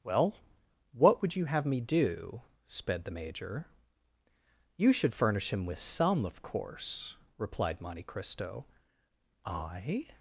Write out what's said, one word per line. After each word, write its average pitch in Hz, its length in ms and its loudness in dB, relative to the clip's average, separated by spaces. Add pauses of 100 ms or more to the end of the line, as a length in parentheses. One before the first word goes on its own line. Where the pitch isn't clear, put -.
"Well, 123 320 2 (580)
what 147 300 6
would 180 140 -2
you 185 100 0
have 147 200 0
me 135 160 0
do?" 120 600 0 (260)
sped - 380 -4
the - 60 -8
major. 85 580 -8 (1080)
"You 240 160 6
should 139 220 2
furnish 107 380 2
him 95 140 -2
with 85 140 -6
some 170 440 2
of - 180 -8
course," - 760 -6 (220)
replied 90 420 -2
Monte 85 220 -10
Cristo. 98 640 -6 (760)
"I?" 92 640 -6 (140)